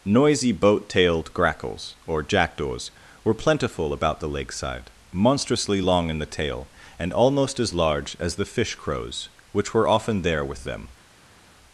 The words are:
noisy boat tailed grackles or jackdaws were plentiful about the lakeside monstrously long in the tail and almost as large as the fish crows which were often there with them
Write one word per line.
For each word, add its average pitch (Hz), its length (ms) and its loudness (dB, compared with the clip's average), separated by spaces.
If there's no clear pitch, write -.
noisy 127 480 4
boat 101 380 4
tailed 87 420 2
grackles 80 640 -2
or 78 160 -2
jackdaws 73 680 0
were 107 120 2
plentiful 113 580 0
about 76 300 -2
the 78 80 -6
lakeside 67 640 -8
monstrously 107 720 0
long 90 280 2
in 78 120 -4
the 76 140 -8
tail 67 360 -6
and 87 120 -4
almost 135 460 2
as 110 160 -2
large 78 460 0
as 87 160 -4
the 98 100 -4
fish - 300 -4
crows 60 540 -8
which - 240 -2
were 110 140 4
often 104 340 2
there 78 220 0
with 67 180 -8
them 53 280 -10